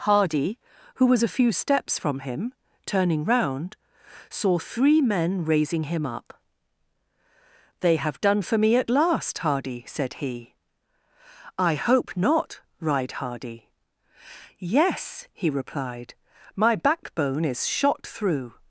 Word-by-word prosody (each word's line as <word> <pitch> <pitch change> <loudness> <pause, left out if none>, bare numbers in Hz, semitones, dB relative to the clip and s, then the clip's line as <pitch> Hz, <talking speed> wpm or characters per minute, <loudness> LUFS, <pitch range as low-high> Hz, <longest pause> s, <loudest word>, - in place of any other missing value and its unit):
Hardy, 200 - +2 0.4
who 255 - +5
was 250 -2 +4
a - - +4
few 240 +1 +2
steps 280 +9 +1
from 145 -5 -2
him, 140 - -6 0.3
turning 175 -6 +1
round, 170 - 0 0.5
saw 190 -5 +1
three 285 - +3
men 185 - 0
raising 155 +1 +1
him 155 0 -3
up." 120 -3 -9 1.4
They 175 -2 +4
have 155 0 -3
done 205 0 +3
for 220 +4 0
me 220 +2 +4
at 250 -1 +1
last, 310 +7 +2
Hardy," 135 -6 -2
said 130 -4 -4
he." 120 -4 -7 1.0
I 175 -4 +2
hope 240 - +1
not!" 295 - +1 0.2
cried 140 -5 -1
Hardy." 120 -3 -8 0.9
Yes," 295 - 0
he 170 - -1
replied," 130 -3 -6 0.4
my 225 +3 +4
backbone 165 - 0
is 125 -5 -1
shot 280 0 +1
through." 145 - -3
170 Hz, 125 wpm, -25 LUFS, 140-230 Hz, 1.4 s, who